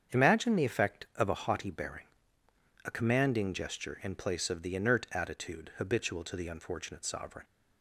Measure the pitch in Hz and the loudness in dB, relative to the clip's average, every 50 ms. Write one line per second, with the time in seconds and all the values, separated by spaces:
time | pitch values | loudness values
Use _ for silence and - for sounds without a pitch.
0 | _ _ - 127 131 156 214 220 - 240 226 185 143 120 - - 104 101 - - | _ _ 4 6 8 8 8 6 4 2 4 4 4 2 4 2 2 2 0 -8
1 | - _ _ - 113 98 90 - - - 101 - - 101 82 - 73 73 - - | -18 _ _ 2 2 2 2 0 0 -2 -2 0 -2 -8 -6 -6 -8 -8 -8 -12
2 | - _ _ _ _ _ _ _ _ _ _ _ _ _ _ - _ - - - | -16 _ _ _ _ _ _ _ _ _ _ _ _ _ _ -12 _ -8 -4 0
3 | 120 113 120 131 139 139 123 110 101 95 87 - 80 - - - - 73 71 - | 2 4 4 4 4 4 4 2 0 0 -2 -4 -4 -6 -6 -8 -8 -10 -8 -8
4 | - 98 92 - - 101 90 82 - - 90 82 85 90 92 92 98 117 123 113 | -6 -8 -8 -4 -2 -2 -2 0 -2 -4 -4 -4 -4 -4 -2 0 4 4 4 2
5 | - - - 90 85 - 80 - - - 85 80 76 - - - 107 95 120 113 | 2 -2 -4 -4 -4 -4 -6 -8 -8 -8 -8 -10 -12 -16 -6 -6 -2 0 0 0
6 | - - 95 85 82 - - 90 87 85 82 80 - - 87 80 - - - - | 0 -2 -4 -4 -6 -6 -6 -6 -6 -6 -8 -10 -6 -8 -6 -6 -6 -10 -12 -8
7 | - - - - - 78 - - - _ _ _ _ _ _ _ | -8 -6 -6 -6 -8 -10 -12 -16 -18 _ _ _ _ _ _ _